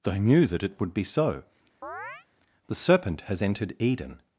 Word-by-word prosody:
they 100 -1 -2
knew 135 +10 +6
that 105 - -4
it 100 - -5
would 90 -5 -4
be 105 - -2
so! 150 +12 -1 1.2
The - - -5
serpent 180 +1 +2
has 95 -3 -6
entered 100 +1 -2
Eden. 115 - -2
105 Hz, 165 wpm, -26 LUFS, 100-135 Hz, 1.2 s, knew